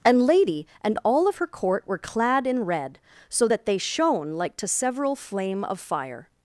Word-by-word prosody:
And 245 +2 +7
lady 295 - +4 0.2
and 210 +1 0
all 280 - +4
of 405 - +1
her 350 0 -3
court 190 - -2
were 195 -1 -3
clad 250 +7 +1
in 255 -2 0
red 150 -7 -4 0.3
so 235 - +3
that 225 -2 +1
they 205 -2 +1
shone 230 - 0
like 175 +2 -4
to 205 - -5
several 260 +7 0
flame 195 -5 -5
of 195 -1 -5
fire. 130 -7 -6
220 Hz, 195 wpm, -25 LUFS, 185-260 Hz, 0.3 s, And